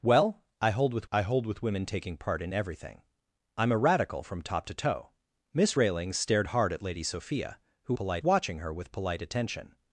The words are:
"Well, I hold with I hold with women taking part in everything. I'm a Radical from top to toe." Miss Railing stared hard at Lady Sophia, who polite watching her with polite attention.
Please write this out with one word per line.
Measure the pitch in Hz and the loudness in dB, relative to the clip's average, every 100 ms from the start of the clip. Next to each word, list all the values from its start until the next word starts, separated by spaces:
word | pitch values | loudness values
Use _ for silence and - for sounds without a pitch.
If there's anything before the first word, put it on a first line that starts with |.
"Well, | 117 123 208 208 _ _ | 6 6 6 -2 _ _
I | 113 | 0
hold | 104 139 | 2 0
with | 117 - | 0 0
I | 104 | 0
hold | 98 131 110 | 2 0 0
with | 101 | -4
women | 117 98 | -2 -2
taking | 95 98 90 82 | -2 -4 -6 -8
part | - 82 | -4 -4
in | 87 | -2
everything. | 95 98 78 67 - _ _ _ _ _ - | -2 -4 -8 -14 -18 _ _ _ _ _ 0
I'm | 117 | 2
a | 110 | 4
Radical | 143 180 98 71 | 4 4 0 -4
from | - 87 | -8 -10
top | - 90 - | -4 -4 -4
to | |
toe." | 85 151 71 - _ _ _ _ | -4 -2 -2 -8 _ _ _ _
Miss | 147 208 139 | 0 2 4
Railing | 110 85 90 | 4 2 -2
stared | 92 - 107 98 | -4 2 2 4
hard | 120 98 | 2 2
at | 82 | 0
Lady | 98 85 | -4 -4
Sophia, | 78 85 - 139 95 - _ _ | -6 -8 -6 -6 -6 -12 _ _
who | - 120 | -4 -2
polite | 98 87 | -2 0
watching | 160 190 - 82 | 2 2 0 -6
her | 80 | -6
with | 80 87 | -8 -8
polite | - 92 85 | -6 -4 -4
attention. | 82 123 117 - - _ _ | -4 -4 -4 -6 -12 _ _